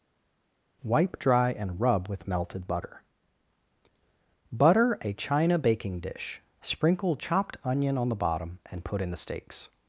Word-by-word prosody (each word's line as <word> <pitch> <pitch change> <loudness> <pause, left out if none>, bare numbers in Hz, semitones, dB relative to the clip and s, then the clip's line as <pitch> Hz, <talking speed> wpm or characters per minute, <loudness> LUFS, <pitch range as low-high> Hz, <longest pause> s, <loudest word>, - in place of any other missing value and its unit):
Wipe 155 +11 +1
dry 125 -1 +4
and 95 -6 -6
rub 105 -6 +2
with 100 -2 -8
melted 90 0 -4
butter. 85 -1 -6 1.5
Butter 200 - +5
a 105 - -3
china 155 +11 +2
baking 110 - 0
dish, 95 - -8 0.2
sprinkle 175 0 +1
chopped 190 +9 -1
onion 135 +1 +1
on 120 0 0
the 115 - -1
bottom 85 0 -3
and 90 -1 -9
put 100 -1 -3
in 90 - -4
the 90 - -2
steaks. - - -3
115 Hz, 140 wpm, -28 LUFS, 95-150 Hz, 1.5 s, Butter